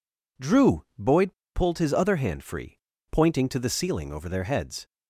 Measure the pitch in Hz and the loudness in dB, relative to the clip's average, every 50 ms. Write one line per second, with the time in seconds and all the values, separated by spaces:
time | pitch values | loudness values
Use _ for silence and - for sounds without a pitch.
0 | _ _ _ _ _ _ _ _ 131 143 214 277 277 185 95 78 _ _ _ - | _ _ _ _ _ _ _ _ -2 4 4 6 6 6 4 2 _ _ _ -4
1 | 101 120 143 175 196 190 _ _ _ _ _ - 185 175 165 - 170 139 143 - | 0 2 4 4 2 0 _ _ _ _ _ 0 0 0 0 0 -2 0 2 2
2 | 185 208 196 151 135 98 76 69 - - - 76 58 - _ _ _ _ _ _ | 2 2 0 0 -2 -4 -4 -6 -10 -10 -10 -10 -10 -12 _ _ _ _ _ _
3 | _ _ - 160 156 165 156 135 131 131 - 135 120 120 - - - 180 156 92 | _ _ 0 2 2 2 2 0 -2 -2 -2 -4 -4 -2 -4 -2 -4 -4 -4 -6
4 | 73 71 73 76 78 87 90 95 92 98 143 110 76 64 - - - _ _ _ | -6 -8 -10 -10 -8 -6 -6 -4 -4 -2 -4 -4 -4 -6 -12 -16 -16 _ _ _
5 | _ | _